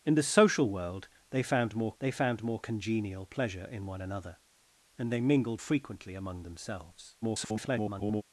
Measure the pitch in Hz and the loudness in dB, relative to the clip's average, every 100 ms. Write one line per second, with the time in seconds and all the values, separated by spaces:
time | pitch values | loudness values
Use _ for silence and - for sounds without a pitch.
0 | - 151 143 - 214 - 123 98 87 95 | 4 4 6 8 8 8 0 0 -4 -8
1 | - _ _ 131 123 131 117 107 110 - | -12 _ _ -2 2 2 2 0 -2 -2
2 | 135 - 127 113 113 113 - 110 101 113 | -4 0 0 0 -2 -4 -4 -4 0 -2
3 | 104 95 92 - 120 92 - 113 98 95 | -2 -6 -8 -4 -4 -4 -10 -10 -8 -8
4 | 95 98 87 - _ _ _ _ _ - | -6 -6 -8 -16 _ _ _ _ _ -6
5 | 120 120 127 143 117 113 - 151 - 101 | -2 2 4 4 4 -4 0 -2 -2 -12
6 | - 92 95 90 85 85 - 98 82 - | -10 -8 -8 -8 -10 -12 -10 -10 -12 -20
7 | - _ 113 107 - 110 - 123 107 98 | -20 _ -4 -2 -2 -4 -2 -2 -2 -2
8 | 101 107 - | -2 -2 -2